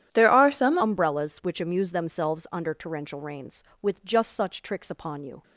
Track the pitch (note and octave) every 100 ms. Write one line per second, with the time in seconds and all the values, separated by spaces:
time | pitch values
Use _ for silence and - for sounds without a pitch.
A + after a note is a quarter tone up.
0 | _ - A3+ B3+ C#4+ C#4 C4 F4 A3 F#3+
1 | D#3+ D3 D3+ - F#3 - E3+ F3+ F#3+ F3
2 | E3 - D#3 D#3+ - F3 D#3+ D#3 E3+ D#3
3 | D3 C#3+ D3 D3 C3 - _ _ G3+ F#3+
4 | - A3+ A3+ - F#3+ - - G3 - -
5 | E3+ D3 C#3 C3 _